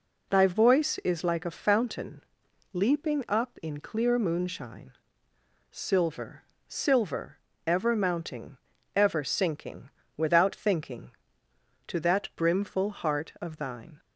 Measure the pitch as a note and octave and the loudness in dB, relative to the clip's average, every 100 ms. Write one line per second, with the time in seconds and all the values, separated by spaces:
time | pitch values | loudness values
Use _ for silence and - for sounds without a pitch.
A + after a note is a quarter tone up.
0 | _ _ _ F#3+ F#3+ F3+ A#3 C4+ D4+ - | _ _ _ 4 4 6 6 6 2 -2
1 | F3 E3+ F3 E3+ E3+ - - G#3 A#3+ - | -2 0 0 -2 -4 -2 2 2 2 -6
2 | G#2+ C3+ _ _ _ _ _ F3+ G#3+ D4 | -8 -10 _ _ _ _ _ -2 2 2
3 | D#4 D4 - G#3+ B3 - D#3+ D3 - G#3+ | 0 -2 0 -2 -2 -8 -8 -8 -6 -2
4 | A#3+ A#3+ F#3+ E3+ F3+ - A#2+ - - _ | 0 2 0 0 -2 -6 -12 -12 -18 _
5 | _ _ _ _ _ _ _ - - F#3 | _ _ _ _ _ _ _ -14 0 2
6 | E3+ - A2+ C3+ _ _ _ - - C4 | 2 -2 -10 -12 _ _ _ -6 2 2
7 | F3+ B2+ D#2 - _ _ - F3+ A3+ A3+ | 2 -4 -6 -16 _ _ -2 0 0 0
8 | F#3+ E3+ E3 A#2+ E2 B2+ _ _ _ G3 | 0 -2 -6 -10 -12 -18 _ _ _ 2
9 | G#3 D#3+ C#3 - F3+ D3+ - - A2+ _ | 4 2 -2 0 0 -2 -8 -12 -18 _
10 | _ - D#3 E3+ G3 - G#3+ E3+ - A#2 | _ -2 4 6 4 2 0 0 -2 -12
11 | A#2+ _ _ _ _ _ _ _ - E3+ | -12 _ _ _ _ _ _ _ -6 -2
12 | E3+ G3 - - E3 F#3 G3 F#3+ G3+ G3 | 0 0 -4 0 2 2 -2 -2 -4 -2
13 | D#3 D3 D#3 - F3 D#3+ C3+ A#2+ - C#3+ | -2 -2 -6 -10 -10 -6 -8 -8 -12 -20
14 | _ | _